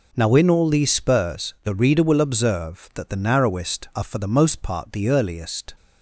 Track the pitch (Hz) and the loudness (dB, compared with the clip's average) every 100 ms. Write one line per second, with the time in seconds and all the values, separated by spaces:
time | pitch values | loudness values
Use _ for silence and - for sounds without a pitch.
0 | _ - 113 131 175 170 165 147 143 - | _ -2 4 4 4 2 2 2 0 -2
1 | - 127 87 71 - _ 107 98 127 151 | 0 0 0 -6 -12 _ -8 0 2 4
2 | 160 147 147 113 117 90 82 87 - - | 4 2 2 0 0 -2 -6 -12 -14 -12
3 | 92 98 101 135 123 90 85 - - - | -8 -4 0 2 0 -2 -8 -10 -10 -10
4 | - 110 101 123 160 - - 87 - 107 | -8 -6 0 2 2 0 -6 -6 -6 -4
5 | 104 139 101 82 82 - - - _ _ | 0 0 -2 -6 -12 -14 -14 -20 _ _